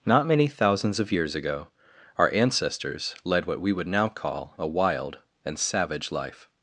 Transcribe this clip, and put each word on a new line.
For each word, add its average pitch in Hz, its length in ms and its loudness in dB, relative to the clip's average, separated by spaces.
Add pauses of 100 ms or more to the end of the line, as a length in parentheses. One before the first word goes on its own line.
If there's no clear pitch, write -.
Not 139 220 6
many 147 200 4
thousands 101 520 0
of 104 120 -2
years 82 240 0
ago 73 320 -4 (500)
our 78 160 4
ancestors 85 880 -2
led 90 220 2
what 85 160 -4
we 98 120 2
would 90 160 -2
now 104 220 0
call - 500 -6
a 80 80 -4
wild 80 520 0 (260)
and 76 140 -6
savage 78 520 -2
life. 69 380 -8 (140)